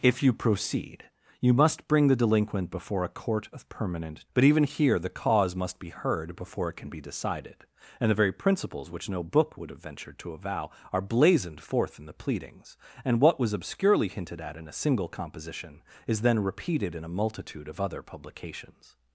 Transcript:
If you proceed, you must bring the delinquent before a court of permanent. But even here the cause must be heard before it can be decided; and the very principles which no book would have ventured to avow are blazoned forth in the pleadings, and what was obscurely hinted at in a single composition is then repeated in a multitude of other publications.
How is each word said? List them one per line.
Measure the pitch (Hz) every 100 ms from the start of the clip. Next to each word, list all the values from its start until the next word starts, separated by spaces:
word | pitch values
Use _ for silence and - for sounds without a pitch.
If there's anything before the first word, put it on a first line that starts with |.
If | 127 123
you | 139
proceed, | 113 117 101 - 117 - - - _ _ _
you | 123
must | 123 151 - -
bring | 151 143
the |
delinquent | 127 113 107 104 98 87
before | 90 - 98
a | 90
court | - - 107 -
of | - -
permanent. | - 101 85 80 78 -
But | -
even | 135 151
here | 143 - 147 95
the | 90
cause | - 131 110 95
must | 90 90 -
be | 87
heard | - 139 90 82
before | 85 87 - 85
it | -
can | 76
be | 78
decided; | 71 - 107 82 67 - - _ - -
and | 110
the | 104
very | 101
principles | - 98 98 87 71 73
which | 85 -
no | 92
book | 85 147 156 -
would | 80
have | 71
ventured | 80 71 - 76
to | 90
avow | 80 98 90 78 - -
are | 92
blazoned | 98 113 160 165 92 76
forth | - 127 104 -
in |
the | 76
pleadings, | - - 107 - - - - - -
and | 131 117
what | 147 -
was | 117
obscurely | 101 - - 196 190 101
hinted | - 87 82
at | 78
in | - 80
a |
single | - 151 120 87
composition | - 82 80 80 - 76 73 _ -
is | - 107
then | 120 113
repeated | 95 - - 156 95
in | 82
a | 82
multitude | 87 110 - - 78 76
of | 76
other | 98 76
publications. | - 78 78 - 85 - - _ - _ _